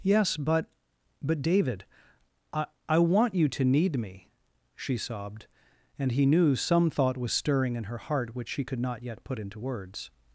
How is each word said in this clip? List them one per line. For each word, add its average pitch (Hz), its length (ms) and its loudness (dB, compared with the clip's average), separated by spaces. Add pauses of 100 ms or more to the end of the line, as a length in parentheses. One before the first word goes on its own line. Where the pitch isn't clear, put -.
"Yes, 202 320 2
but, 156 300 0 (560)
but, 143 220 0
David, 156 420 2 (640)
I, 151 140 -2 (220)
I 160 120 4
want 190 360 4
you 160 140 4
to 135 160 0
need 143 340 2
me," 95 320 -10 (420)
she - 240 -4
sobbed, 104 500 -8 (520)
and 131 140 0
he 139 120 2
knew 151 300 4
some 170 340 2
thought 131 280 0
was 123 160 -4
stirring 131 420 0
in 117 100 -4
her 117 120 -8
heart 120 360 -4
which 120 140 -6
she - 160 -4
could 123 160 -4
not 120 240 -4
yet 117 220 -10
put 123 160 -6
into 101 180 -8
words. 107 540 -8 (240)